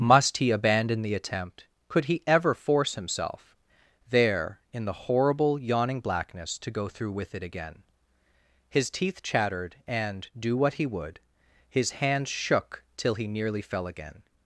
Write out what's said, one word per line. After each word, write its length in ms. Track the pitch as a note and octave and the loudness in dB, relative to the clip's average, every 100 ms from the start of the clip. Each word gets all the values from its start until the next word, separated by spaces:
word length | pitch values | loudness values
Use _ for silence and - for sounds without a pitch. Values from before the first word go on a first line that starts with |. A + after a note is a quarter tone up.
Must 360 | A#2 C3+ - - | 10 8 8 0
he 120 | B2+ | 0
abandon 540 | G#2+ A2 G#2+ A2+ A2+ | 4 4 2 2 -2
the 100 | G#2+ | -2
attempt, 540 | G2+ - F#2+ F2+ - - _ _ | -4 -4 -8 -8 -14 -20 _ _
could 180 | E3+ | -2
he 180 | C#3 E3+ | 0 -2
ever 300 | - E3 E3+ | 2 2 2
force 400 | B2 - D3 C#3 | -2 0 2 0
himself, 600 | - F2 - E2 - _ _ _ _ _ _ _ | -6 -8 -6 -6 -8 _ _ _ _ _ _ _
there, 500 | B2 A#2 F#2+ D#2+ G2+ _ | 4 4 2 -4 -8 _
in 120 | A#2+ | -8
the 200 | G#2 F#2 | -6 -8
horrible 540 | - B2+ C#3 C#3+ D3+ D3 | 0 4 4 4 2 2
yawning 420 | A#2+ A#2 B2 C3 | 0 0 0 -2
blackness 560 | G#2+ F2 E2 F#2 E2 - | -2 -2 -4 -10 -10 -10
to 140 | - | -8
go 180 | A2 G2+ | -6 -6
through 220 | - A2 | -6 -6
with 240 | G2 F#2+ | -6 -8
it 80 | F#2+ | -10
again? 400 | F2+ F2+ D#2+ D#2+ _ _ _ _ _ _ _ _ _ | -10 -10 -12 -14 _ _ _ _ _ _ _ _ _
His 220 | C#3+ B2+ | 0 0
teeth 320 | - F#3 - | -2 -4 -4
chattered 540 | - B2+ G#2 F2+ F2 - | -2 0 0 -2 -8 -12
and, 420 | - A#2 G#2+ G2 - | -6 -4 -4 -8 -14
do 220 | A#2 A2+ B2 | -6 -2 2
what 240 | C#3 - | 0 0
he 60 | D3 | -4
would, 320 | G2 D#2 - _ _ _ _ _ | -4 -8 -12 _ _ _ _ _
his 220 | C3 A#2+ | 0 0
hands 380 | - C#3 C#3 C#3 | 0 0 0 -2
shook 540 | - - C#3 - - _ - | -6 2 0 0 -18 _ -4
till 160 | B2+ | -2
he 140 | G#2+ G#2+ | -2 -4
nearly 340 | G#2+ A2 G#2+ | -2 -2 -4
fell 240 | - G2 | -4 -6
again. 380 | F2+ E2+ D2+ - _ _ | -6 -10 -16 -18 _ _